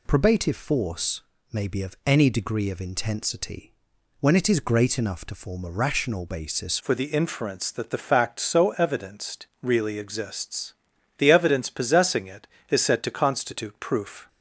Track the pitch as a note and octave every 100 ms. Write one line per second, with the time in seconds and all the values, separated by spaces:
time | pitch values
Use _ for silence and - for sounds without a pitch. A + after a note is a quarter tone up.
0 | - C#3+ G3+ A3+ - B2+ - C#3+ F2+ F2
1 | - - _ _ _ A2 G2+ G2 F#2+ -
2 | - C#3+ C#3 A2+ F#2+ A2 G2+ F#2 F#2 F#2
3 | G#2 G#2+ - G#2 - F2 - _ _ _
4 | _ _ C#3 F3+ - F3 - A#2 B2 -
5 | A2 F2+ - G#2 G#2 F2+ F2 F2+ C3+ -
6 | - G2+ F2 E2+ D#2 - F2+ - - B2
7 | C#3+ D3+ E3 - G#2+ F#2+ - - A2+ B2+
8 | - C3 A#2 - - E3+ G3 G#3+ E3 C#3
9 | F#2+ G#2 - - - _ B2 A#2+ G#2+ G#2
10 | G2+ G#2+ G#2 - - - - _ _ _
11 | _ - C#3+ E3+ E3+ C3+ - - A#2+ D#3+
12 | F#3 A#2 F#2+ G2+ - _ _ C#3 - A#2
13 | - - C#3 B2+ - - A2 _ - A#2+
14 | G2+ - - _